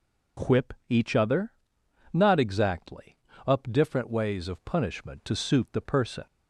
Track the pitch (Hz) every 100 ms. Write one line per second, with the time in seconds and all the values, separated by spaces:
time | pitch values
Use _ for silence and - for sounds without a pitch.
0 | _ _ _ - - 127 - - _ 117
1 | 113 123 110 151 220 _ _ _ _ _
2 | - 165 208 175 110 95 101 87 - -
3 | - _ _ - - 131 - 117 151 135
4 | 113 113 107 101 87 87 - 170 98 -
5 | - 69 - 110 - 139 107 110 - 139
6 | 120 - - _